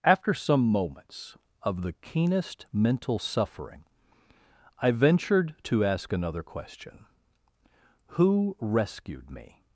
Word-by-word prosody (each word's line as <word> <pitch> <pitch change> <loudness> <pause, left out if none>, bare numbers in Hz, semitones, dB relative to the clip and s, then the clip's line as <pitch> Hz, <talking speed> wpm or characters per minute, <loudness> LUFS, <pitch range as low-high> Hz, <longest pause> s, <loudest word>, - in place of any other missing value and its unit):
After 190 +3 +5
some 140 -8 +2
moments 95 - -3 0.2
of 90 -3 -3
the 90 -2 -5
keenest 170 - -2
mental 115 +4 +1
suffering - - -4 1.0
I 125 - +4
ventured 160 - +3
to 110 -3 +2
ask 95 -1 -2
another 85 -2 -3
question: - - -14 1.1
"Who 195 +2 +3
rescued 105 - -3
me?" 60 -3 -18
115 Hz, 105 wpm, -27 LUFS, -, 1.1 s, After